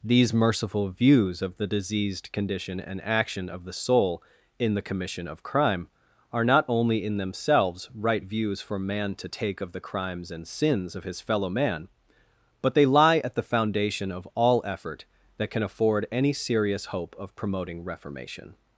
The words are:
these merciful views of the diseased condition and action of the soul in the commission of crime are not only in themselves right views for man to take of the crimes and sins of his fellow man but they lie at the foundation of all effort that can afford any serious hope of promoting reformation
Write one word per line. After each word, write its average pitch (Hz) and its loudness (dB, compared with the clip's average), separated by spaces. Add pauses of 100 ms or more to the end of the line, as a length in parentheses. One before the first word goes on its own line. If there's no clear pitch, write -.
these 120 6
merciful 110 2
views 104 4
of 92 -6
the 104 -4
diseased 101 -2
condition 95 -4
and 95 -8
action 110 -2
of 87 -12
the 90 -10
soul 101 2 (340)
in 113 0
the 101 0
commission 90 -6
of 78 -12
crime 104 0 (440)
are 117 0
not 131 4
only 117 2
in 104 -4
themselves 95 0
right 110 -2
views 104 -4
for 101 -6
man 101 -4
to - -12
take 101 -6
of 87 -8
the 90 -8
crimes 90 -6
and 82 -10
sins 107 -2
of 87 -10
his 92 -8
fellow 101 -2
man 95 -2 (720)
but 131 0
they 147 8
lie 151 6
at 123 -6
the 113 -2
foundation 104 0
of 90 -8
all 120 4
effort 87 -8 (340)
that 107 -2
can 113 0
afford 107 2
any 135 2
serious 107 0
hope 87 -6
of 98 -12
promoting 90 -4
reformation 76 -12 (220)